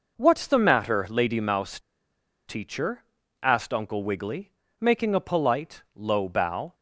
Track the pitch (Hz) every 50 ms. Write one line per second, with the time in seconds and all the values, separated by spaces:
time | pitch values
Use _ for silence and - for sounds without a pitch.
0 | _ _ _ - 233 330 330 - - - 285 247 214 180 135 117 104 - 113 101
1 | 95 92 110 120 120 117 117 113 107 104 101 98 98 - - - _ _ _ _
2 | _ _ _ _ _ _ _ _ _ - - 113 98 - - - 143 196 240 -
3 | _ _ _ _ _ _ _ _ - 131 123 113 - - 127 110 110 101 110 104
4 | 101 104 101 90 101 101 120 185 202 _ _ _ _ _ _ _ 220 233 233 233
5 | 233 220 196 185 - - 175 170 147 127 120 143 160 _ - - _ _ _ -
6 | 104 107 107 104 98 92 90 101 90 85 85 98 131 170 _ _